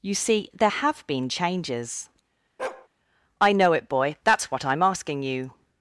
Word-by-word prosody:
You 200 -2 -4
see, 215 +1 +1
there 215 - +4
have 295 +8 -1
been 130 -3 -3
changes" 150 -7 -4 1.3
"I 205 0 +7
know 185 -3 +6
it, 160 - 0
boy! 140 +2 0
That's 220 -9 +4
what 130 +1 -4
I'm 135 +6 0
asking 170 -7 +1
you!" 130 -1 -5
165 Hz, 155 wpm, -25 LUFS, 135-200 Hz, 1.3 s, I